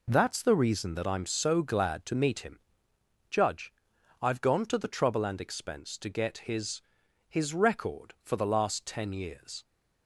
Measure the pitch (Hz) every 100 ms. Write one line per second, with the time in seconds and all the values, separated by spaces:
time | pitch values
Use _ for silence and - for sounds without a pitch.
0 | - 127 214 - - 202 120 104 92 82
1 | 92 95 90 - 156 165 147 104 92 80
2 | - 127 139 - - 69 _ _ _ _
3 | _ _ _ 202 160 87 - _ _ _
4 | _ _ 123 127 131 156 220 233 - -
5 | 135 110 104 92 90 - - 71 76 -
6 | 107 98 110 - - 113 107 - _ _
7 | _ _ _ 165 147 165 220 - 95 71
8 | - - - 110 104 107 107 - - -
9 | 104 95 90 73 - - _ _ _ _